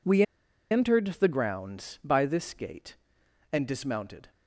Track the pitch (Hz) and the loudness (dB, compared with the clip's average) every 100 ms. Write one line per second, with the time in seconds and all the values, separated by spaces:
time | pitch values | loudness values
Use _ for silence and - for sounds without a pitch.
0 | 185 196 202 _ _ _ _ 226 240 233 | 4 4 4 _ _ _ _ 0 4 2
1 | 196 175 190 135 110 95 95 98 - - | 2 0 2 2 -2 -2 -8 -12 -14 -16
2 | 143 139 139 170 - - 95 82 - - | 0 2 2 -2 -6 -12 -12 -12 -18 -20
3 | _ _ _ _ _ 151 131 131 135 110 | _ _ _ _ _ -4 -2 -4 -4 -4
4 | 101 80 - _ | -6 -14 -20 _